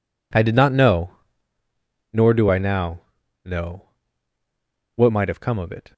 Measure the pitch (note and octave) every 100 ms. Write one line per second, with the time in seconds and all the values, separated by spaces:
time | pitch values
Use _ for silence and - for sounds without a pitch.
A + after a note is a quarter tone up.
0 | _ _ _ A2 A2+ A#2 C#3 C3+ C3 F2
1 | F2 _ _ _ _ _ _ _ _ _
2 | _ A2 A2+ A2+ G#2 F#2 G2 G2 F2 F2
3 | _ _ _ _ F#2 F2 E2+ F#2 _ _
4 | _ _ _ _ _ _ _ _ _ -
5 | A#2+ G#2 G2 - - A2 F2+ - _